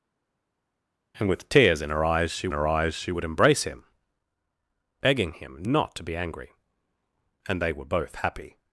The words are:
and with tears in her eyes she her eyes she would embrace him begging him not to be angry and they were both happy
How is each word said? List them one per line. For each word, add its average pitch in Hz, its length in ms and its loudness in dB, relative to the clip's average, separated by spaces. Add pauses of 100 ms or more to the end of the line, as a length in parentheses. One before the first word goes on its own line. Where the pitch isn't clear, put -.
(1160)
and 104 100 0
with - 220 -2
tears 90 320 6
in 76 80 -6
her 78 140 0
eyes 82 280 2
she - 200 -6
her 73 140 0
eyes 80 300 0
she - 160 -6
would 85 140 -4
embrace 101 380 4
him - 220 -10 (1160)
begging 117 320 2
him 65 280 -16
not 123 340 0
to - 80 -10
be 82 120 -6
angry 82 360 -8 (960)
and 90 140 -2
they 85 120 0
were 69 120 -10
both 82 320 -4
happy - 420 -8 (140)